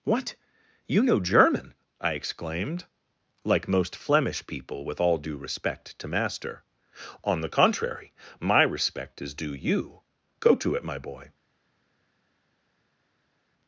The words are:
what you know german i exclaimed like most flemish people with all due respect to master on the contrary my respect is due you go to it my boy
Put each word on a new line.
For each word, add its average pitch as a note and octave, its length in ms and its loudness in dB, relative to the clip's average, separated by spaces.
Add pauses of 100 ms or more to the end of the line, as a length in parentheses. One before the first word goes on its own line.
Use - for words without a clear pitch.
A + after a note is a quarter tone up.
what A#3+ 300 0 (540)
you F#3+ 160 4
know G3 160 4
german B2+ 560 2 (240)
i E2+ 140 0
exclaimed F2 720 -6 (580)
like G2 240 2
most F#2 280 2
flemish C#3 520 0
people C#2 360 -8
with D2 160 -6
all F2 200 2
due D2 180 -6
respect - 640 -8
to - 80 -8
master E2+ 560 -4 (600)
on F2+ 180 0
the D#2+ 120 -4
contrary - 580 2 (280)
my G#2+ 240 4
respect D2 580 -4
is C#2+ 140 -6
due D2 180 -4
you A2+ 480 -2 (380)
go C#3+ 160 6
to F2 180 -2
it C2+ 100 -2
my D2+ 140 -4
boy C#2 320 -10 (2500)